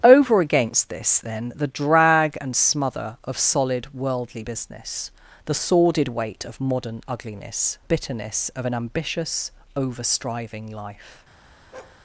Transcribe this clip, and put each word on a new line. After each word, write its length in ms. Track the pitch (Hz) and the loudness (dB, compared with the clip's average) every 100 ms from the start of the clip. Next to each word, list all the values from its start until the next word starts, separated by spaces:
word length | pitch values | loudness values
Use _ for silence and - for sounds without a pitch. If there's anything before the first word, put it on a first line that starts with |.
Over 380 | 247 277 277 214 | 12 10 8 4
against 480 | 156 143 113 - - | 4 2 2 -2 -4
this, 300 | 85 - - | -6 -2 -2
then, 340 | 113 110 120 | -4 -6 -8
the 120 | 135 147 | -4 -6
drag 680 | - 143 160 160 160 156 - | -2 4 6 6 6 2 -2
and 140 | 139 | -4
smother 640 | 123 - 151 135 117 110 117 | 0 0 0 -2 -4 -8 -8
of 140 | - - | -8 -2
solid 500 | - 151 131 127 120 | 0 2 0 -2 -4
worldly 500 | 131 135 127 123 120 | -6 -4 -2 -4 -8
business, 720 | 110 113 - 107 - - - - - - | -8 -8 -10 -14 -10 -10 -10 -16 -20 -14
the 100 | - | -4
sordid 520 | 147 - 175 170 165 127 | -4 4 6 6 4 0
weight 380 | 117 110 95 | -2 -6 -8
of 160 | - - | -14 -4
modern 420 | 135 127 123 113 - | -2 -2 -4 -10 -8
ugliness, 720 | 120 117 104 - - - - | -8 -8 -12 -10 -6 -6 -6
bitterness 680 | - - - 117 107 - - | -2 -2 -2 -8 -6 -6 -6
of 100 | - | -6
an 80 | 123 | -4
ambitious, 760 | 120 117 - 151 - 160 - - - _ | -4 -4 -6 -6 -6 -6 -6 -8 -14 _
over 260 | 143 135 117 | -6 -4 -4
striving 720 | 117 - 127 117 113 107 110 | -4 -4 -4 -8 -8 -12 -12
life. 460 | 107 104 101 - - _ - - - - - - - | -12 -12 -14 -20 -20 _ -20 -20 -20 -20 -20 -20 -20